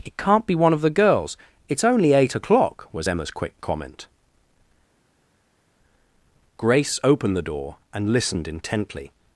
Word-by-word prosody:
"It - - -17
can't 215 +3 +2
be 185 - +1
one 165 0 +4
of 155 - -2
the 160 - +3
girls. 200 +5 +2 0.3
It's - - -2
only 225 - +4
eight 135 -3 +4
o'clock," - - +1
was 80 +1 -6
Emma's 85 -5 -4
quick - - -9
comment. 75 -5 -9 2.5
Grace 130 +6 +1
opened 125 -8 +2
the 80 -2 -5
door 70 -1 -9 0.2
and 105 +1 -3
listened 95 -9 -1
intently. 80 -2 -7
115 Hz, 140 wpm, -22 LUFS, -, 2.5 s, one